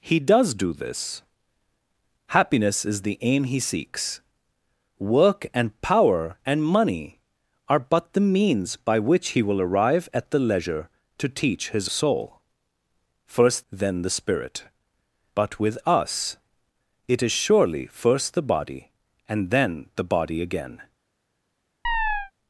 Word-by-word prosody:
He 165 - +2
does 210 - +5
do 95 -4 -2
this. - - -7 1.1
Happiness 100 -1 +3
is 105 -2 -3
the 105 -1 -4
aim 130 +4 +2
he 135 0 -2
seeks. 125 - -3 0.8
Work 135 - +3
and 115 -3 -2
power 80 0 +3
and 145 +3 +1
money 155 - 0 0.5
are 145 +2 +4
but 165 +6 -1
the 200 +1 +3
means 190 - +2
by 110 -1 0
which 165 +12 +2
he 125 - +2
will 100 -2 -1
arrive 100 - +2
at - - -4
the 150 - +2
leisure 90 - -2 0.3
to - - -2
teach - - -2
his - - -2
soul. - - -1 0.9
First 120 +1 +3
then 95 -2 -3
the 95 +1 -1
spirit; - - -4 0.7
but 105 0 -1
with 105 0 -1
us - - +1 0.7
it 125 0 +1
is 120 -3 +1
surely 205 - +3
first - - +1
the - - -1
body, 65 -1 -4 0.4
and 105 -4 -3
then 130 - +1
the - - -3
body 80 0 -1
again. 85 +1 -7
110 Hz, 130 wpm, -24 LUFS, 95-145 Hz, 1.1 s, does